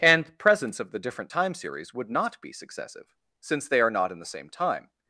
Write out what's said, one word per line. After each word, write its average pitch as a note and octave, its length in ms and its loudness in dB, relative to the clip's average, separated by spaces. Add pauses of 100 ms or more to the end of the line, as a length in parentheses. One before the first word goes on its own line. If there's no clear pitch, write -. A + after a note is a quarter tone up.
And E3 380 4
presence G#3 400 2
of F#2+ 120 -6
the G#2+ 80 -6
different A#2 300 -8
time F3+ 280 -2
series D2 380 -12
would A#2 180 -8
not F3 300 -2
be C#2 140 -16
successive, - 600 -16 (240)
since - 280 -4
they C3 120 4
are A2+ 100 6
not F#2 220 0
in E2+ 80 -12
the E2+ 60 -14
same D2 240 -14
time. B2+ 400 -4 (200)